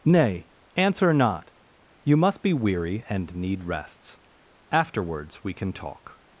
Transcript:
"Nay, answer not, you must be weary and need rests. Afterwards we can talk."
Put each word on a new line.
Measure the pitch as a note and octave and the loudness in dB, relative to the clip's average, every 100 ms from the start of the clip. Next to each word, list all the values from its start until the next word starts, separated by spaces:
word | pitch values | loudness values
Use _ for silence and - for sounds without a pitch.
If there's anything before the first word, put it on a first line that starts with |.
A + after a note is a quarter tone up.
"Nay, | D3 F3 A#2+ F2 - _ _ | 6 4 4 -2 -10 _ _
answer | - F#3+ F#3 F#3 | 0 0 2 2
not, | D3+ A#2+ E2+ - _ _ _ _ _ | 4 2 0 -10 _ _ _ _ _
you | - D3+ | 2 4
must | F#3 - | 4 0
be | G3+ | 0
weary | D3+ G#2+ F2+ E2+ G#2 - | 2 0 0 -2 -4 -4
and | G2 E2+ | -4 -4
need | F2+ F#2 F#2+ | -4 -4 -4
rests. | F2 D#2+ - - - - _ _ _ _ _ | -4 -6 -8 -16 -16 -16 _ _ _ _ _
Afterwards | D#3 D#3+ A2+ F2 D#2 D#2 - | -2 0 -4 -4 -6 -8 -10
we | G2 | -10
can | F2 G2 | -6 -8
talk." | - D#2 - - - _ _ | -6 -12 -14 -20 -20 _ _